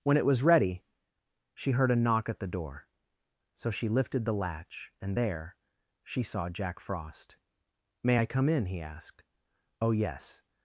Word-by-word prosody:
When 145 +1 +5
it 150 - +2
was 135 -3 +4
ready, 135 - +5 0.7
she 135 - -2
heard 130 0 +4
a - - +5
knock 115 -1 +3
at 115 - -4
the 95 - -4
door. 80 -6 -7 0.7
So 115 - -4
she 115 +1 -2
lifted 125 +1 +1
the 110 - +1
latch, 90 -5 -6
and 100 0 -4
there 90 -8 -2 0.5
she 125 - -2
saw 100 -5 -3
Jack 90 0 -5
Frost 80 -6 -8 0.7
"May 125 -1 +4
I 115 0 +3
come 130 +2 +2
in?" 145 - +2
he 90 -2 -5
asked. 75 +1 -12 0.6
"Oh, 115 0 +3
yes! 110 -1 -2
110 Hz, 170 wpm, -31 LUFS, 90-125 Hz, 0.7 s, When